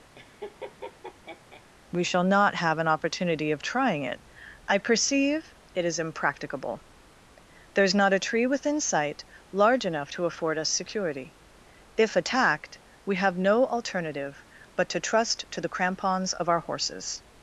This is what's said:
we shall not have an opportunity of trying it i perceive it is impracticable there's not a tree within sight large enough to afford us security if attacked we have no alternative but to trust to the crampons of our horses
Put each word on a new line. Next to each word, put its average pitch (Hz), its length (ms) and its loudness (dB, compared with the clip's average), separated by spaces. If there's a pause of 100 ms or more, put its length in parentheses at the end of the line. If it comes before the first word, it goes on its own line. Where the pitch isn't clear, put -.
(1900)
we 175 120 0
shall 180 180 2
not 196 320 4
have 165 240 0
an 165 80 0
opportunity 156 640 0
of 147 120 -2
trying 208 420 -2
it - 160 -8 (480)
i 202 100 2
perceive 277 800 0 (180)
it 175 100 -2
is 165 140 -2
impracticable 147 840 -4 (920)
there's 196 220 4
not 196 160 6
a 190 100 2
tree 233 240 0
within 294 340 0
sight 151 440 -2 (260)
large 220 340 4
enough 151 280 -4
to 175 160 -4
afford 156 320 -2
us 156 100 -2
security 170 720 -6 (580)
if 220 180 4
attacked 185 640 2 (280)
we 196 100 0
have 185 220 2
no 208 280 6
alternative 156 800 -6 (320)
but 180 140 0
to 175 100 -2
trust - 500 0
to 165 120 -8
the 165 80 -4
crampons 185 640 -2
of 170 160 -2
our 170 100 2
horses - 640 -8 (200)